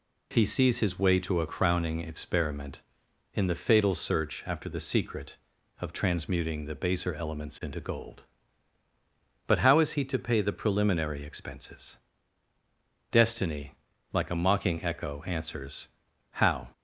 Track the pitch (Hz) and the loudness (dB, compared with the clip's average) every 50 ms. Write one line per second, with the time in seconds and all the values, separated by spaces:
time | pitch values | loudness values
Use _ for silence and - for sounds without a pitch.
0 | _ _ _ _ _ _ - 123 107 - - - 131 127 117 - 113 98 82 - | _ _ _ _ _ _ 2 2 4 4 4 4 4 4 4 2 0 0 0 2
1 | 98 95 92 92 87 - 95 85 82 78 - - 98 87 87 87 82 80 80 82 | 4 4 4 4 2 2 0 0 0 -2 0 0 2 4 4 2 2 0 -2 -2
2 | 82 82 80 - - _ - 85 80 76 73 71 71 71 76 - _ _ _ _ | -4 -6 -8 -10 -6 _ 0 0 0 0 -2 -6 -8 -8 -10 -14 _ _ _ _
3 | _ _ _ _ _ _ _ 110 98 90 85 - - - 117 110 98 101 90 - | _ _ _ _ _ _ _ -2 0 0 -2 -2 2 4 4 6 6 4 0 0
4 | - - 92 80 80 76 - - - 92 87 85 - 85 78 78 - - - 113 | -2 0 0 0 0 -4 -8 -10 -6 -6 -6 -6 -6 -6 -6 -4 -4 0 0 0
5 | 92 - - 76 73 - - _ _ _ _ _ _ _ _ _ 87 80 - - | 0 0 -8 -10 -10 -10 -16 _ _ _ _ _ _ _ _ _ -8 -6 -4 0
6 | - 92 87 87 - - 92 85 82 80 78 76 76 73 76 71 87 90 92 90 | 0 0 0 0 -2 -2 -2 -2 0 -2 -4 -6 -6 -8 -6 -4 -2 -2 -2 -2
7 | - 90 80 76 80 78 78 76 76 73 - - - 73 73 87 78 - - 69 | -2 -4 -4 -4 -6 -4 -4 -6 -6 -8 -8 -8 -8 -6 -6 -8 -6 -6 -6 -6
8 | 62 58 - - - _ _ _ _ _ _ _ _ _ _ _ _ _ _ _ | -8 -12 -16 -18 -20 _ _ _ _ _ _ _ _ _ _ _ _ _ _ _
9 | _ _ _ _ _ _ _ _ _ - 110 87 90 127 143 160 156 - - 147 | _ _ _ _ _ _ _ _ _ 2 2 6 6 6 6 6 4 2 0 -4
10 | 131 - - 117 - - 120 110 95 101 92 - - 110 98 101 104 104 92 82 | -2 -2 -4 -4 -2 0 0 2 2 0 -2 0 0 0 2 4 4 2 2 2
11 | 78 76 73 73 71 71 - - - - 69 67 - - - - - - - _ | 0 -2 -4 -6 -8 -10 -10 -10 -10 -10 -10 -10 -12 -14 -14 -14 -14 -16 -16 _
12 | _ _ _ _ _ _ _ _ _ _ _ _ _ _ _ _ _ _ _ _ | _ _ _ _ _ _ _ _ _ _ _ _ _ _ _ _ _ _ _ _
13 | _ _ - 117 117 110 - - 95 82 76 73 73 71 - _ _ _ _ _ | _ _ 4 4 4 4 2 -2 -2 -2 -2 -6 -8 -12 -16 _ _ _ _ _
14 | _ _ - 92 82 - 87 85 87 95 101 98 - 98 85 82 - 85 82 - | _ _ -2 -2 0 0 0 2 4 2 2 2 2 -2 -2 0 -2 -4 -4 -4
15 | - 73 71 71 - 92 87 82 78 - - 73 69 71 - - - _ _ _ | -6 -6 -6 -6 -6 -4 -4 -4 -4 -6 -8 -8 -10 -8 -10 -12 -14 _ _ _
16 | _ _ _ _ _ _ _ - - 92 76 67 64 - - _ | _ _ _ _ _ _ _ 2 2 2 2 0 -8 -12 -18 _